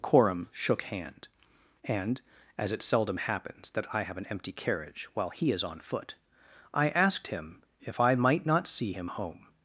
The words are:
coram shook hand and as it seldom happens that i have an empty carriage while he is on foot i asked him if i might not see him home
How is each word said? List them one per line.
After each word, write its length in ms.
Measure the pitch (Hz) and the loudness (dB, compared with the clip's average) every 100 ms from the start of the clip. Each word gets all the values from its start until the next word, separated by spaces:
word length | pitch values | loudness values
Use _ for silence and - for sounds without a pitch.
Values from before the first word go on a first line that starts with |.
coram 480 | - 143 107 90 - | 8 6 6 2 -8
shook 320 | - - 117 | -6 0 0
hand 440 | - 98 73 - - _ _ _ _ _ | -2 -10 -10 -14 -20 _ _ _ _ _
and 380 | - 107 98 131 _ - _ - | -4 -2 -2 -4 _ -20 _ -6
as 140 | 104 | -4
it 100 | 107 | -2
seldom 360 | - 120 104 95 | 2 2 2 -2
happens 540 | - 101 - - - | -2 -4 -4 -14 -6
that 160 | 110 - | -6 -2
i 100 | 110 | -4
have 140 | 95 92 | -4 -6
an 100 | 98 | -6
empty 240 | 101 - | -6 -8
carriage 560 | - - 87 76 - - | -4 -2 -2 -4 -12 -8
while 160 | - 90 | -4 -4
he 220 | - 156 | 0 0
is 120 | 92 | 0
on 160 | 85 82 | -4 -8
foot 360 | - 113 - - _ _ - - - | -6 -6 -6 -20 _ _ -20 -20 -4
i 160 | 147 147 | 0 2
asked 380 | 170 190 - - | 4 2 2 -4
him 360 | 92 78 - _ _ | -8 -8 -16 _ _
if 180 | - - | -10 2
i 160 | 123 | 4
might 300 | 127 127 156 | 6 6 4
not 220 | 151 160 190 | 4 2 2
see 260 | - 107 | -2 -2
him 180 | 92 90 | -4 -6
home 420 | - 92 73 - _ | -6 -8 -10 -20 _